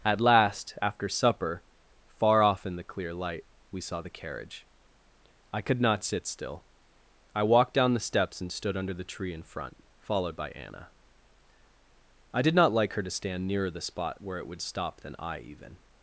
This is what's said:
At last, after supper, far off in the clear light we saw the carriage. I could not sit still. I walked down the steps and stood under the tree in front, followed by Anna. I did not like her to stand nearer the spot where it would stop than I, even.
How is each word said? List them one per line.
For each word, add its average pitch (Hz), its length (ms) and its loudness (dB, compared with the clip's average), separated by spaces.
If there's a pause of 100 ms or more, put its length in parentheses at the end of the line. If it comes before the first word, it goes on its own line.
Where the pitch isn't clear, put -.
At 107 180 2
last, 113 600 6
after 101 260 -2
supper, 87 560 0 (440)
far 110 340 4
off 101 240 4
in 92 100 -4
the 85 80 -8
clear 87 300 -8
light 87 320 -6 (260)
we 95 100 -6
saw 87 200 -8
the 85 80 -12
carriage. 60 560 -12 (880)
I 117 80 -4
could 123 180 0
not 110 240 2
sit - 220 -4
still. - 380 -10 (720)
I 107 80 2
walked 117 320 6
down 127 180 4
the 117 60 0
steps - 420 0
and 87 100 -6
stood 101 240 -6
under 95 200 -4
the 90 80 -10
tree 92 300 -8
in 80 100 -10
front, 71 340 -12 (220)
followed 90 360 -2
by 76 160 -6
Anna. - 360 -14 (1500)
I 120 80 0
did 156 160 2
not 165 180 6
like 107 200 2
her 104 100 -2
to 92 80 -6
stand 92 360 -4
nearer 98 220 0
the 82 120 -8
spot - 400 -6
where 92 180 -6
it 80 80 -8
would 85 140 -10
stop - 400 -6
than 73 180 -12
I, 80 220 -8
even. - 360 -16 (260)